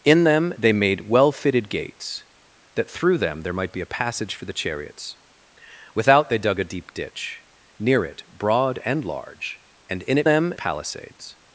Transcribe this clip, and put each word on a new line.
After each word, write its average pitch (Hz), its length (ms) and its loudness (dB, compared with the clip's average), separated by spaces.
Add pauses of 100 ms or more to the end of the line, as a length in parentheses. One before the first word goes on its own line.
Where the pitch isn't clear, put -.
In 160 200 6
them 160 340 4
they 110 160 4
made 101 360 2
well 131 220 6
fitted 123 380 0
gates, - 540 -8 (520)
that - 140 -2
through 175 280 0
them 80 240 -2
there 87 120 -4
might 92 200 -4
be 92 80 -6
a 85 40 -6
passage 120 500 -8
for - 100 -16
the 95 80 -10
chariots. - 640 -10 (760)
Without 135 360 4
they 117 80 0
dug 98 220 0
a 98 40 -2
deep 87 300 -10
ditch, - 480 -10 (360)
near 113 280 2
it, 73 180 -14 (140)
broad 123 480 0
and 139 200 -2
large, - 540 -10 (300)
and 92 140 -6
in 131 140 0
it 151 120 2
them 156 320 2
palisades. - 840 -10 (160)